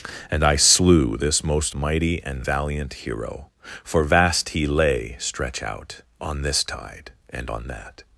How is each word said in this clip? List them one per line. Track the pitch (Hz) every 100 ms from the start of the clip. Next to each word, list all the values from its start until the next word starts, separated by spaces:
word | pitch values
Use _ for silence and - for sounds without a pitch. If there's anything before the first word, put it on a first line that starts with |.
| - - -
And | 80
I | 78
slew | 73 - - 90 85 60 55
this | 71 -
most | 78 76 78
mighty | 71 73 80 82 85
and | - 67
valiant | 71 71 73 73 67
hero, | - 60 55 58 - - _ - -
for | - 85
vast | 76 87 87 - -
he | 82 73
lay | 73 78 62 55 -
stretch | - - 65 -
out | 53 52 - - _ _
on | 82 71
this | 71 -
tide | - - 50 - - _ _
and | 62 60
on | 57 62
that. | 57 - - -